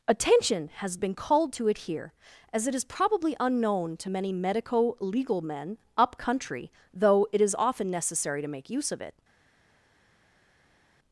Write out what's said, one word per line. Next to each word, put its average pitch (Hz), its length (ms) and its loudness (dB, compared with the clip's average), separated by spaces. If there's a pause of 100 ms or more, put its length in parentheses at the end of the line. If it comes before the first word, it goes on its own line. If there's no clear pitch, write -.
Attention 226 680 2
has 180 200 -6
been 190 160 -2
called 294 400 2
to 226 140 -2
it 208 120 2
here 165 340 -8 (380)
as 220 160 -2
it 277 60 0
is 262 100 -4
probably 359 560 0
unknown 208 560 0
to - 140 -10
many 190 240 -2
medico 226 680 0
legal 202 400 -2
men 156 360 -8 (200)
up 240 200 4
country 165 540 -6 (220)
though 202 400 6
it 208 80 2
is 202 180 4
often 220 320 -2
necessary 160 500 -4
to 147 60 -6
make 143 220 -10
use 254 240 -4
of 139 80 -8
it. - 180 -12 (1900)